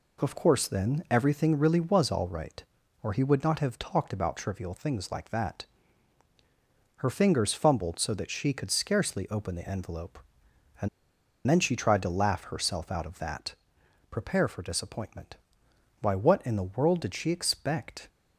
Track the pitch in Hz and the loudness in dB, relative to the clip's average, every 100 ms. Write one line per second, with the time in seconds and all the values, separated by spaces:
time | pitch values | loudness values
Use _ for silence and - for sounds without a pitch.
0 | _ - 139 - 180 131 - 95 98 147 | _ -4 -4 2 4 4 2 0 0 -2
1 | - 117 139 143 160 147 156 170 165 202 | 2 4 4 2 2 4 4 2 4 2
2 | 135 87 90 85 - - - _ _ _ | 4 0 -2 -6 -8 -12 -20 _ _ _
3 | 110 101 135 139 160 156 139 - - 170 | -4 0 2 4 2 0 -2 -4 -2 -2
4 | - 95 82 - - 92 87 98 151 117 | -2 -2 -2 -2 -6 -6 -8 -6 -4 -4
5 | - - - 113 95 - - _ _ _ | -4 -8 -6 -4 -4 -6 -18 _ _ _
6 | _ _ _ _ _ _ _ _ _ _ | _ _ _ _ _ _ _ _ _ _
7 | 131 - 202 156 104 - 156 123 85 - | -2 4 4 6 2 4 4 4 0 -2
8 | - 98 - - 143 135 95 - - 208 | -2 -2 -4 -2 -2 -2 -2 -2 0 0
9 | - 101 92 107 98 87 87 95 87 82 | 0 -4 -4 -4 -4 -8 -6 -6 -6 -10
10 | 85 - - _ _ _ _ - 101 _ | -10 -16 -20 _ _ _ _ -8 -8 _
11 | _ _ _ _ 123 170 - 120 - 104 | _ _ _ _ 2 4 4 0 4 4
12 | 95 90 101 90 - 78 - 87 - 90 | 2 2 2 0 -6 -4 -4 -4 -4 -6
13 | 78 92 80 - - - _ _ _ _ | -6 -8 -8 -8 -12 -16 _ _ _ _
14 | _ - - 196 143 - 92 - - - | _ -8 -2 0 0 -2 -6 -6 -6 -10
15 | 107 - - - _ _ _ _ _ _ | -10 -12 -16 -20 _ _ _ _ _ _
16 | 107 95 127 190 127 107 92 95 151 175 | 0 4 4 4 2 -2 -2 0 2 2
17 | 104 - 156 170 - - 135 156 - - | -2 -4 -4 -2 -4 -4 -4 -4 -6 -18
18 | - _ _ | -20 _ _